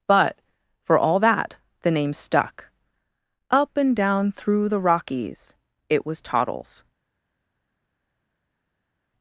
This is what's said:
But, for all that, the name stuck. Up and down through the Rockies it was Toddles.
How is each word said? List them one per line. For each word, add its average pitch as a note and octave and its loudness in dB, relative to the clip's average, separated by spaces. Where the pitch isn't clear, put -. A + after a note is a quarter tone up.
But, F#3+ 2
for E3 2
all E3 2
that, - 0
the F3 2
name D3 -2
stuck. - -4
Up C#4+ 2
and C4+ 2
down G3 0
through G#3 -2
the G3+ -2
Rockies D3+ -4
it D3+ 0
was D#3 -8
Toddles. - -4